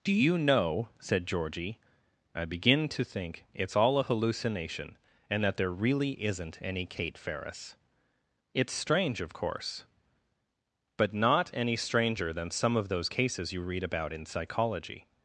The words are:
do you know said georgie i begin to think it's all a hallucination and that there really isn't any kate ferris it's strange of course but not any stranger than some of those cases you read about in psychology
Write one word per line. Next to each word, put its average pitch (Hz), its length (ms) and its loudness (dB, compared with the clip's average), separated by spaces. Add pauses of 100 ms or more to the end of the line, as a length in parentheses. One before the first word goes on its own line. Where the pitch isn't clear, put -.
do 202 80 0
you 175 280 4
know 113 500 2 (100)
said 90 280 0
georgie 85 520 -4 (540)
i 85 120 -4
begin 123 440 4
to - 140 -4
think 87 500 -8
it's - 220 -4
all 127 240 6
a 135 40 2
hallucination 110 960 -2 (320)
and 104 140 0
that 98 140 2
there 92 140 2
really 131 520 0
isn't 87 380 -4
any 92 240 -4
kate - 320 -6
ferris - 580 -8 (800)
it's 127 180 0
strange 151 480 0
of 85 160 -6
course - 520 -6 (1120)
but 104 160 4
not 127 380 4
any 120 240 0
stranger 113 560 0
than 85 200 -4
some 120 240 2
of 101 140 0
those 87 200 -2
cases 120 460 -2
you 90 80 -4
read 90 220 -4
about 78 280 -4
in 80 140 -8
psychology 95 840 -4 (160)